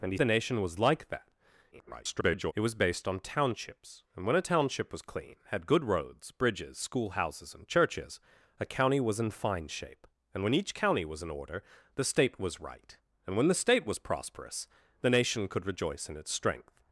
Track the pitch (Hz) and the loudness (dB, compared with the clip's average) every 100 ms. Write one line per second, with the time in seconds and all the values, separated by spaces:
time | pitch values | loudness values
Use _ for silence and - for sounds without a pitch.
0 | 92 95 131 110 - 120 92 85 120 160 | -2 2 4 4 2 -2 -2 2 2 2
1 | - - _ _ _ _ _ - - 58 | -4 -12 _ _ _ _ _ -20 -16 -10
2 | - - 101 82 85 104 113 110 92 87 | -8 0 2 2 0 0 -2 2 2 2
3 | - 92 - - 139 107 - - - - | -2 -4 -4 0 0 0 -8 -14 -20 -20
4 | _ - 95 170 180 170 139 - 104 87 | _ -6 0 0 2 2 2 0 -6 -8
5 | - - - - - 101 80 139 123 90 | -12 -16 -16 -20 -6 -6 4 2 4 0
6 | 65 69 - _ 123 95 71 - - 131 | 0 -12 -20 _ 0 0 -10 -10 -4 -2
7 | 107 92 82 - 82 - - 170 160 - | -2 -2 -2 -4 -16 -18 0 4 4 2
8 | 76 - _ _ _ _ 107 - 131 139 | -10 -16 _ _ _ _ -6 2 2 4
9 | 117 104 113 - 110 92 76 - - - | 2 0 -2 -2 -2 -2 -4 -10 -12 -16
10 | - _ _ 95 101 147 202 - 208 139 | -20 _ _ -2 2 2 0 -2 0 2
11 | 78 78 82 73 69 87 - - _ - | -2 -6 -8 -8 -8 -10 -10 -20 _ -4
12 | 131 - 135 - 92 80 71 60 - - | 0 4 2 2 -4 -4 -12 -14 -20 -20
13 | _ _ - 98 156 180 - 247 127 95 | _ _ -2 2 4 4 4 2 2 -6
14 | - 73 - - 60 - - _ _ _ | -4 -4 -4 -14 -12 -10 -12 _ _ _
15 | 127 123 120 117 98 92 92 90 85 71 | 4 4 4 0 -2 -2 -4 -2 -4 -4
16 | - 76 - - 107 65 - _ _ | -10 -10 -8 -2 -2 -2 -10 _ _